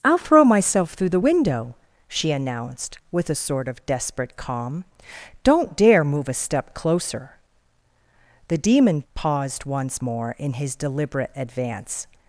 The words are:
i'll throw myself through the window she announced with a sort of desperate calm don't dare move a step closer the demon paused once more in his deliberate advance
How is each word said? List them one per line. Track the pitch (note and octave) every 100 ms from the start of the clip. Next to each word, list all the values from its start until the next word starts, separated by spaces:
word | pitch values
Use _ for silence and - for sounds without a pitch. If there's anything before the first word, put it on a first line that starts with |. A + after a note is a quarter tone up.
i'll | C#4 E4+
throw | - D#4
myself | C#4 G#3 - G3 E3+
through | - F#3
the | F3+
window | B3 F4 G#3+ A#2+ A#2+ - _ _ _
she | - D#3+
announced | C#3+ C3 A#2+ B2 - - - _
with | F3 E3+
a |
sort | D3 - C3+ B2+
of | B2
desperate | - B2+ - - B2 -
calm | - A#2+ A#2+ D#3 - _ - - - -
don't | - D4 - D#3+
dare | G#3+ G3
move | D3 D3 C3+
a |
step | B2+ - C#3+ -
closer | - D#3+ F3 - - C3+ _ _ _ _ _ _ _ _ _ _ _ -
the | E3
demon | G#3 C4+ A#3+ D3+ -
paused | - D#3 C#3+ C#3 -
once | C#3 C#3 C3 -
more | B2+ A#2 A#2 -
in | D3
his | B2 C#3+
deliberate | - D3 C3+ D3 C3+ B2+
advance | - B2+ B2+ B2 G2+ A2 - - _